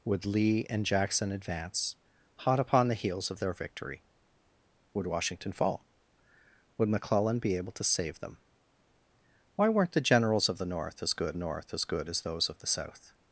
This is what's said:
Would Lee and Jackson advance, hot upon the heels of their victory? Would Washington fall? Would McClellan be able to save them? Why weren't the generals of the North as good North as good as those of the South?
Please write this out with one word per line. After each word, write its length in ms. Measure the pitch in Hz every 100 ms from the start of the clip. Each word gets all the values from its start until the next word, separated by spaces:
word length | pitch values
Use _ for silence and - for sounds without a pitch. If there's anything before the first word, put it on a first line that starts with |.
Would 220 | - 98
Lee 400 | 101 107 107 110 113
and 160 | 107
Jackson 480 | 104 98 98 - 101
advance, 640 | 98 95 85 85 - - - _ _ _ -
hot 220 | - 131
upon 280 | 135 131 123
the 80 |
heels 340 | 113 104 92 -
of 80 | 95
their 140 | 95
victory? 480 | 87 - - - 69 _ _ _ _ _ _ _ _ _
Would 100 | 104
Washington 460 | 90 85 - 87 -
fall? 340 | - - - _ _ _ _ _ _ _ _ _ -
Would 100 | 110
McClellan 480 | 107 - 104 107 117
be 180 | 113
able 160 | 90 90
to 100 | -
save 360 | - - 82 -
them? 200 | - 85 _ _ _ _ _ _ _ _ _ _ _ -
Why 120 | 214
weren't 220 | 214 180
the 100 | 156
generals 480 | 131 120 113 107 -
of 80 | 87
the 80 |
North 380 | 90 87 80 -
as 100 | 85
good 240 | - 85 85
North 380 | 87 78 -
as 100 | 85
good 240 | - 82 76
as 140 | 82
those 260 | 85 82 -
of 100 | -
the 80 | -
South? 460 | - 71 - - _ _